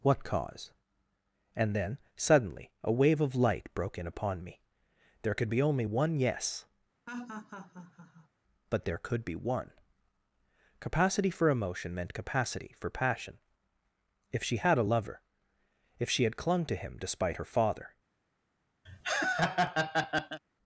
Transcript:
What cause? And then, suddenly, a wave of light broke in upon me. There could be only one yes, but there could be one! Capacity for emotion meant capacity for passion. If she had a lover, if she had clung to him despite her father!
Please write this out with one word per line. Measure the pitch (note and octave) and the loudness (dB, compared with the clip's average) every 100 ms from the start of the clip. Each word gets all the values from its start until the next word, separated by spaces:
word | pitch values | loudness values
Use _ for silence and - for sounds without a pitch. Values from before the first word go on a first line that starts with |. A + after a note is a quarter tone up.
What | C3+ C3+ | 4 2
cause? | - F2+ A1+ - - _ _ _ _ _ _ _ _ | 0 -2 -2 -10 -20 _ _ _ _ _ _ _ _
And | - A2 | -2 0
then, | G#2 F#2 C3 _ | 2 -2 -4 _
suddenly, | - - D3+ G2 B1+ - _ | -6 6 6 6 -8 -14 _
a | - | 0
wave | A#2+ C#3+ D3+ | 6 6 6
of | D3 | 2
light | B2+ A#2+ D2+ - | 4 4 2 -4
broke | - F#2 - | -4 -4 -4
in | E2+ | -8
upon | - G#2 F2+ | -4 -4 -2
me. | F2 - _ _ _ _ _ _ | -8 -14 _ _ _ _ _ _
There | A2 | -2
could | G2+ A2+ | 0 0
be | A2+ | 2
only | D3 C#3 | 4 2
one | A2 A2 D#3+ D#3 | 0 2 2 2
yes, | B2+ - - - - _ _ _ - B3 A#3+ G#3+ - G3+ F3+ F3+ E3+ - - - - _ _ _ _ | 2 0 -6 -8 -14 _ _ _ -12 -10 -8 -10 -10 -16 -14 -16 -18 -20 -20 -20 -20 _ _ _ _
but | G#2+ - | -4 -2
there | E2+ | -6
could | - A#2 | -4 -4
be | A2+ E2+ | -4 -4
one! | G#2+ B2+ - - _ _ _ _ _ _ _ _ _ _ | -2 -4 -4 -16 _ _ _ _ _ _ _ _ _ _
Capacity | - D3+ F#3 - F#3+ | -2 2 4 4 0
for | - D#3+ | 4 4
emotion | B2+ F#2+ F2+ F2 | 4 0 -4 -6
meant | F2+ F2 | -4 -6
capacity | - - C3+ A#2 - - - | -8 -4 -2 -2 -6 -10 -8
for | E2+ | -8
passion. | - C3 A#2 - - _ _ _ _ _ _ _ _ _ | -2 -2 -2 -8 -16 _ _ _ _ _ _ _ _ _
If | A#2+ | -4
she | - A2+ | -2 0
had | - B2+ | 2 4
a | G#2 | 4
lover, | A#2 G2 - _ _ _ _ _ _ _ _ | 2 0 -12 _ _ _ _ _ _ _ _
if | A#2 | -2
she | - | 2
had | A2+ - | 2 0
clung | E3 F3+ D#3 | 0 0 0
to | F2+ | -4
him | D#2 B1 | -6 -8
despite | - - F2+ E2 | -8 -2 -2 -2
her | |
father! | - A#2+ A2 - - _ _ _ _ _ _ _ _ _ - - - G#5+ F#5+ F5+ - - F3 - D#3 D#3+ D#3 D#3 - D#3 _ _ | -2 2 2 0 -10 _ _ _ _ _ _ _ _ _ -20 -12 -4 -2 0 0 0 0 0 0 0 -2 -2 -4 -4 -14 _ _